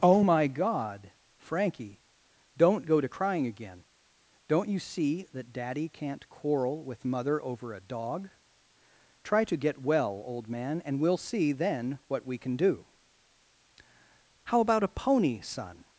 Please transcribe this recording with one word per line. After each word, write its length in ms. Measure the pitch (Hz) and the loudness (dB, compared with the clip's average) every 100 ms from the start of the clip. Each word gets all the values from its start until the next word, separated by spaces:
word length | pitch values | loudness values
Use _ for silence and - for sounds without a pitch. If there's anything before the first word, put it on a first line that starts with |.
"Oh, 200 | 180 196 | 8 8
my 260 | 196 160 147 | 6 6 4
God, 640 | 135 196 180 110 101 98 _ _ _ | 0 -2 0 -4 -8 -16 _ _ _
Frankie, 640 | - 160 202 - 107 98 _ _ _ _ _ - | -8 -2 -2 -2 -14 -14 _ _ _ _ _ 4
don't 300 | 170 214 160 | 4 4 2
go 160 | 156 | 2
to 80 | 135 | 2
crying 360 | - 190 180 127 | -2 -2 0 -2
again! 380 | 104 104 92 _ _ _ _ _ _ - | -6 -14 -16 _ _ _ _ _ _ 0
Don't 220 | 156 208 | 0 0
you 100 | 190 | -4
see 440 | - - 147 170 190 | -4 -2 -2 -2 -8
that 180 | 131 120 | -12 -10
Daddy 380 | 123 123 131 160 | -8 -6 -6 -8
can't 400 | - 147 139 - | -8 -8 -8 -14
quarrel 540 | - 147 147 127 151 | -8 -2 0 0 -4
with 200 | 135 120 | -10 -6
Mother 380 | 127 127 131 151 | -4 -2 -2 -2
over 320 | 131 120 120 | -4 -8 -10
a 80 | 101 | -14
dog? 480 | 98 123 117 160 196 _ _ _ _ _ _ _ _ _ | -10 -8 -6 -8 -10 _ _ _ _ _ _ _ _ _
Try 200 | - 214 | 0 0
to 140 | 220 156 | 2 0
get 240 | 143 135 | 0 -2
well, 420 | 131 156 113 98 123 | 2 2 2 -2 -8
old 220 | 120 110 | -8 -6
man, 340 | 120 127 160 147 | -6 -4 -6 -4
and 160 | 139 | 0
we'll 160 | 160 180 | 2 0
see 340 | - 233 151 | -2 0 0
then 480 | 135 180 135 120 139 _ | 0 -2 -2 -4 -8 _
what 180 | 131 127 | -6 -4
we 120 | 127 | -6
can 180 | 131 123 | -4 2
do. 300 | 185 104 - _ _ _ _ _ _ _ _ _ - _ _ _ _ _ - | 2 0 -8 _ _ _ _ _ _ _ _ _ -20 _ _ _ _ _ 0
How 160 | 233 | 2
about 220 | 220 220 | 4 2
a 40 | 196 | 0
pony, 540 | - - 269 160 110 | -2 2 2 2 -2
son?" 420 | - - 92 82 - | -10 -12 -12 -16 -20